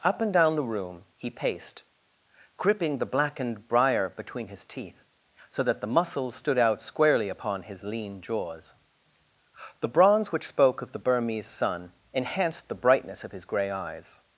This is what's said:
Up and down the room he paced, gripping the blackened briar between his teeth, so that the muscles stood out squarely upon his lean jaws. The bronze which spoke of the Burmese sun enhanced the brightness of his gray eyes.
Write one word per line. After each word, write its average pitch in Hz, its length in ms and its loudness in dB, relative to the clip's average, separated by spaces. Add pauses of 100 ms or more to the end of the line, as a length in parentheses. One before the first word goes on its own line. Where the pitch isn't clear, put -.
Up 208 160 2
and 220 140 0
down 160 220 4
the 151 80 0
room 95 400 -4 (140)
he 120 120 -8
paced, - 540 -6 (720)
gripping 180 400 0
the 117 80 -2
blackened 127 640 -4
briar 120 440 2
between 110 360 -10
his 95 180 -14
teeth, - 380 -12 (480)
so - 100 -4
that 127 180 2
the - 80 -4
muscles 135 460 0
stood 135 240 0
out 113 240 4
squarely 135 480 2
upon 98 340 -6
his 98 200 -12
lean 104 360 -6
jaws. 90 540 -8 (1080)
The 117 120 -4
bronze 202 380 6
which 160 160 -4
spoke 131 340 4
of 120 100 -10
the 104 80 -8
Burmese 117 480 0
sun 90 440 -4 (220)
enhanced 165 560 -2
the 110 60 -4
brightness 120 500 4
of 98 80 -10
his 95 100 -10
gray 101 260 0
eyes. 87 520 -8 (160)